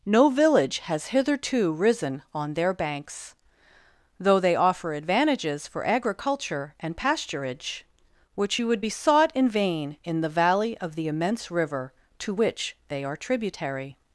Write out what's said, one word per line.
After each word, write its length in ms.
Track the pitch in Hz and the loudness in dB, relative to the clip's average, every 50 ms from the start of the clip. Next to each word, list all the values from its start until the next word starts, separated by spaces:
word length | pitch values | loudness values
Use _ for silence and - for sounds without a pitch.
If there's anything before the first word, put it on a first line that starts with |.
| _ | _
No 240 | 202 208 226 277 302 | 4 6 6 6 6
village 500 | 254 269 302 320 294 202 135 127 - - | 6 4 4 6 6 4 4 2 -4 -8
has 280 | - - 165 151 - | -4 -4 -4 -4 -4
hitherto 640 | - 220 262 269 294 285 277 - - 269 247 202 165 | 0 0 0 2 2 -2 -2 -2 -2 0 2 2 0
risen 520 | 156 156 190 226 226 - 165 139 135 143 - _ - | 0 2 2 2 2 2 -2 -4 -4 -6 -10 _ -6
on 220 | 151 147 147 151 | -6 -6 -4 -2
their 180 | 165 165 185 185 | 0 0 0 0
banks, 640 | - 165 151 147 143 147 - - - - - - _ _ _ _ _ _ _ _ - _ _ _ _ _ _ _ _ | -2 -4 -4 -4 -6 -10 -12 -14 -16 -16 -16 -20 _ _ _ _ _ _ _ _ -20 _ _ _ _ _ _ _ _
though 200 | 180 196 196 190 | 2 4 4 6
they 160 | 180 180 170 | 6 4 4
offer 380 | 117 170 185 175 - - 165 151 | 4 4 2 2 0 -4 -6 -6
advantages 760 | 147 151 165 185 233 294 311 277 - - 156 143 147 - | -4 -2 0 2 2 4 2 0 0 -2 -4 -4 -4 -8
for 180 | - - 151 - | -10 -8 -4 -2
agriculture 880 | - 214 254 - 226 196 - - 277 277 277 - - 170 143 139 147 _ - | 0 0 0 0 -2 -4 -2 -2 -2 -2 -2 -4 -6 -6 -6 -6 -8 _ -10
and 180 | - 160 165 | -8 -8 -8
pasturage, 880 | - - 269 302 302 - - - 143 139 131 127 139 - - - - - _ _ _ _ _ _ _ _ _ _ | -2 -2 -2 -2 -2 -4 -8 -8 -6 -6 -6 -8 -8 -10 -12 -12 -12 -16 _ _ _ _ _ _ _ _ _ _
which 260 | - 202 196 - | -4 -2 -2 0
you 80 | - 233 | -2 0
would 160 | 226 233 202 | 0 0 0
be 120 | 214 214 | 0 -6
sought 440 | - - - 320 294 302 320 320 - | -6 0 2 4 6 6 4 4 4
in 140 | 262 262 247 | 2 2 2
vain 480 | 208 214 202 185 170 156 147 143 147 _ - | 2 2 2 2 0 -2 -6 -8 -10 _ -6
in 160 | 170 165 165 | -2 -2 0
the 80 | 160 156 | 0 0
valley 480 | 151 170 170 175 185 202 214 233 220 | 2 4 4 4 4 2 0 -2 -4
of 180 | - 190 165 151 | -6 -8 -8 -6
the 120 | 165 160 | -4 -4
immense 420 | 156 147 156 165 190 233 220 - - | -2 -2 -2 0 -2 -2 -4 -6 -4
river 440 | 175 170 165 147 147 135 127 135 _ _ _ _ _ _ | -2 -2 0 0 -2 -6 -6 -8 _ _ _ _ _ _
to 160 | - - 196 | -6 -4 0
which 420 | 190 226 185 - - - - - _ _ _ | 0 0 0 0 -4 -10 -10 -10 _ _ _
they 160 | 147 139 139 | -6 -6 -4
are 100 | 139 147 | -6 -6
tributary. 840 | - - - 254 247 220 196 - - 165 139 135 135 135 139 135 _ _ _ | -8 -2 -2 -2 -2 -2 -6 -6 -4 -6 -4 -4 -6 -8 -10 -14 _ _ _